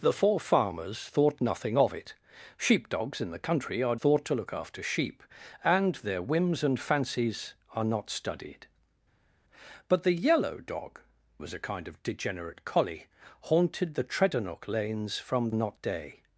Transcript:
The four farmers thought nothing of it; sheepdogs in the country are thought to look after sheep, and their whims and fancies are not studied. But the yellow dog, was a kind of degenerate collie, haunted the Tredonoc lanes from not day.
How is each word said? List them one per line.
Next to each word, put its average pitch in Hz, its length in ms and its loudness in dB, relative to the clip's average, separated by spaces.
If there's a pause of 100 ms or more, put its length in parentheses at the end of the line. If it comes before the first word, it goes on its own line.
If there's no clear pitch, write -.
The 147 120 4
four 202 260 2
farmers 98 680 0
thought 147 320 2
nothing 110 380 0
of 113 160 4
it; - 220 -12 (420)
sheepdogs 135 640 0
in 95 80 -2
the 85 160 -10
country 127 380 0
are 120 120 2
thought 147 320 4
to 147 120 -2
look 110 180 -4
after 85 300 -8
sheep, - 400 -4 (400)
and 185 320 4
their 95 260 -2
whims 156 440 2
and 135 120 4
fancies 123 760 -2 (160)
are 110 140 -2
not 110 260 -2
studied. - 560 -8 (1200)
But 180 140 4
the 180 120 2
yellow 185 440 2
dog, - 420 -8 (380)
was 76 160 -10
a 87 140 -8
kind 92 200 -6
of 82 160 -14
degenerate 92 600 -6
collie, 95 440 -2 (320)
haunted 170 520 0
the - 120 -2
Tredonoc 117 600 0
lanes 107 520 -2
from 120 360 0
not 110 280 0
day. 80 400 -6 (160)